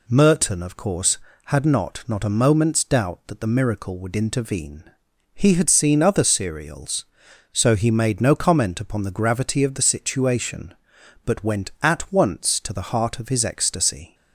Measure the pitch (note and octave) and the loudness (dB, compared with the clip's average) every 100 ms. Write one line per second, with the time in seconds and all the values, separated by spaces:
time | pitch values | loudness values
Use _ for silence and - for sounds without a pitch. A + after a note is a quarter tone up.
0 | _ A#2+ D3+ D3+ - F2+ F2+ - G#2+ E2+ | _ 4 6 4 -2 -4 -8 -8 -6 -2
1 | - - - _ - C#3+ D3+ C3 F2 - | -2 -2 -8 _ -2 0 2 2 0 -8
2 | - G#2 G#2+ G#2+ C3 D#3 D#3 D3 - C3 | -6 -4 -2 2 4 4 2 -2 0 0
3 | F#2 F2 - G#2 A2 B2 B2+ G2+ - F2+ | 0 -8 -16 -8 -2 0 0 -2 -6 -10
4 | F#2 G#2+ A2 B2+ A2+ G2 D2 D2 - _ | -6 -2 -2 -4 -4 -6 -6 -14 -20 _
5 | _ _ _ - G3+ F3 E3 - D3 D3 | _ _ _ 2 4 4 2 2 4 4
6 | E3+ G3 - - F#2 D#2 D2 C#2+ - - | 4 4 2 0 -4 -8 -12 -14 -10 -10
7 | - _ - - _ - A#2+ A2 A#2 A2+ | -10 _ -20 -20 _ 0 2 4 2 2
8 | A2+ G2 B2 D#3+ - D#3+ G#2 E2+ G2+ A2 | 0 2 2 4 4 4 2 -4 -8 -6
9 | G2 F#2 A2+ A#2+ C3 C#3+ C#3 C3+ - - | -6 -2 0 0 -2 0 -2 0 -2 -2
10 | - C3+ B2+ B2 - - - - _ _ | -6 -2 0 0 -4 -10 -14 -18 _ _
11 | - _ - A#2 G#2+ G#2 F#2+ - D3+ E3 | -20 _ -6 -2 -2 -2 -6 -2 -2 0
12 | - F#3+ B2 - - - - F#2 - A#2 | 0 2 2 0 -4 -4 -6 -8 -4 -2
13 | A2+ - A#2 C3 A2+ - - F#2 - - | -2 -4 -4 -2 -2 -2 -4 -2 -4 -4
14 | E2+ _ _ | -20 _ _